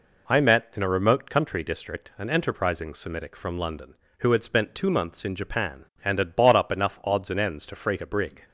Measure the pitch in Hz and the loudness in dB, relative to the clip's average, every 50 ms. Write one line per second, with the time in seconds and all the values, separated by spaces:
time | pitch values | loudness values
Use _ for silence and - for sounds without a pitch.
0 | _ _ _ _ _ - 123 147 147 117 113 117 - _ - 104 98 95 92 92 | _ _ _ _ _ 2 2 4 6 6 6 4 4 _ -6 -4 -2 0 0 2
1 | 98 107 127 135 - - - 147 156 - - 87 76 78 82 - - - 80 - | 4 4 4 2 0 -2 -2 -2 -2 0 -6 -6 -4 -4 -6 -8 -8 -12 -12 -12
2 | _ - _ - 98 113 147 165 - - 113 - 95 90 85 - 82 78 73 - | _ -16 _ -10 -6 -2 -2 -2 -2 -2 -4 -2 -2 -2 -2 -2 -8 -10 -10 -12
3 | - 90 82 82 78 - - - - 92 87 87 85 82 80 69 67 67 - _ | -10 -8 -8 -8 -10 -12 -16 -10 -8 -6 -4 -4 -4 -6 -6 -8 -14 -18 -20 _
4 | _ _ _ _ - 120 117 113 - - - 117 104 - _ - - 196 180 117 | _ _ _ _ 2 2 2 2 0 0 0 0 0 0 _ -4 -2 0 0 0
5 | 85 85 - - - 101 92 - 101 - - 117 104 80 69 67 - _ _ _ | -2 -4 -8 -8 -6 -6 -6 -6 -8 -6 -4 -4 -4 -4 -6 -12 -20 _ _ _
6 | - 98 98 95 95 87 - - 120 127 117 101 - - 98 92 101 98 - - | -4 -2 0 0 -2 -2 2 6 6 8 8 6 4 2 -2 -2 -2 -2 -2 -6
7 | - 98 101 101 98 - 92 95 104 98 78 - - - - - - 110 101 87 | -2 -2 -2 -2 -2 -4 -2 -2 -2 -2 -4 -8 -12 -14 -14 -6 -4 -4 -4 -4
8 | 82 - 101 101 95 69 - - - _ | -6 -4 -2 -4 -4 -4 -8 -20 -20 _